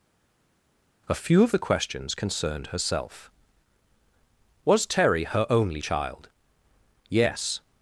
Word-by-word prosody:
A - - -1
few 175 +5 +5
of 235 - +3
the 195 - +2
questions 65 - -2
concerned 75 -2 -4
herself: - - -4 1.3
Was - - +4
Terry 80 0 +3
her 110 +5 -1
only 110 - +1
child? 75 - -5 0.8
("Yes.") 115 +3 +1
110 Hz, 100 wpm, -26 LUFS, 75-120 Hz, 1.3 s, few